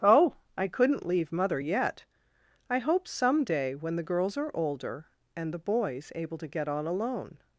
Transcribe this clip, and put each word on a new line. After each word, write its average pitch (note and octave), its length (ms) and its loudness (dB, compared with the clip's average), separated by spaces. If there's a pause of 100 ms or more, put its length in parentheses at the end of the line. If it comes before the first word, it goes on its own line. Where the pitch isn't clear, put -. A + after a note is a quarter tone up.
"Oh, B3 320 8 (220)
I F#3+ 100 0
couldn't B3+ 380 2
leave E3+ 260 0
mother F3 280 0
yet; E3 480 -2 (640)
I B3 80 0
hope D#4+ 280 0
some C4+ 380 0
day, C#3 320 0
when E3 220 -4
the E3 60 -4
girls F3+ 340 0
are D4 160 -4
older, C#3+ 540 -4 (280)
and D#3+ 180 -4
the F3 40 -6
boys E3 580 -2
able E3 220 -6
to D#3 100 -8
get D3 220 -2
on D3+ 180 -2
alone. G3 520 -4 (180)